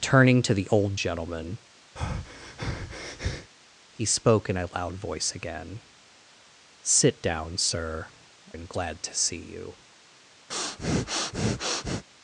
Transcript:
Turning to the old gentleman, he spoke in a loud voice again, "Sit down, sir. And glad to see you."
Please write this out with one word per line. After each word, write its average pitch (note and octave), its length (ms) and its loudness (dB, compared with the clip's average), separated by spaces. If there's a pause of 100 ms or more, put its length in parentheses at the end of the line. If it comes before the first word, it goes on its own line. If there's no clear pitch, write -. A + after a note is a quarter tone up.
Turning B2+ 400 8
to A#2+ 120 2
the G2 160 2
old G2+ 280 4
gentleman, E2+ 640 -4 (2250)
he - 160 -4
spoke A2 440 4
in F#2+ 80 0
a F2+ 160 -2
loud F2+ 220 -4
voice F2 400 -4
again, E2+ 460 -8 (1000)
"Sit - 400 4
down, E2 360 -4
sir. E2 520 -2 (420)
And E2 180 -14
glad E2 340 -6
to - 100 -10
see - 280 -2
you." F2+ 360 -12 (2500)